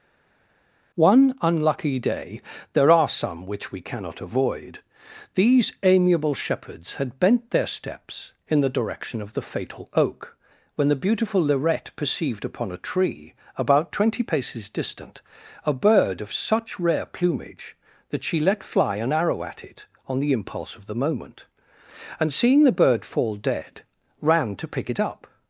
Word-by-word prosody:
One 240 +11 +7
unlucky 155 -4 +1
day - - -5 0.3
(there 140 +4 +6
are 160 -4 +6
some 85 +2 -4
which 100 0 -7
we - - -9
cannot - - -9
avoid), 130 +1 -3 0.5
these 240 +5 +4
amiable 180 -5 +4
shepherds 85 -7 -6
had 130 -1 -5
bent 235 +5 +3
their - - +2
steps - - -8
in 150 -2 +3
the 135 - +2
direction 125 -2 -4
of 105 0 -9
the - - -3
fatal - - -8
oak, - - -1 0.4
when 145 0 +2
the 145 -2 0
beautiful 210 -1 +1
Lirette 145 +1 0
perceived 140 -5 -2
upon 95 - -5
a 90 - -7
tree, 180 - -3 0.2
about 145 +4 +3
twenty 225 +3 +1
paces 125 - -4
distant, - - -7 0.4
a 150 - +2
bird 130 - +3
of 105 -1 -8
such 225 - -1
rare 170 -1 0
plumage, 175 -7 -4 0.4
that - - -4
she 165 - 0
let 190 +7 +1
fly 100 - 0
an 115 +7 -2
arrow 165 +2 +1
at - - -10
it - - -19 0.2
on 130 0 -3
the 145 +1 0
impulse 115 -7 -4
of 100 - -20
the 105 +4 -5
moment, 145 -2 -4 0.7
and 155 -1 +1
seeing 260 - +6
the 260 - +4
bird 125 -4 +5
fall 110 -3 -2
dead, 105 - -5 0.4
ran 155 -9 +2
to - - -7
pick - - -5
it - - -4
up. - - -3
155 Hz, 160 wpm, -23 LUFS, 125-185 Hz, 0.7 s, One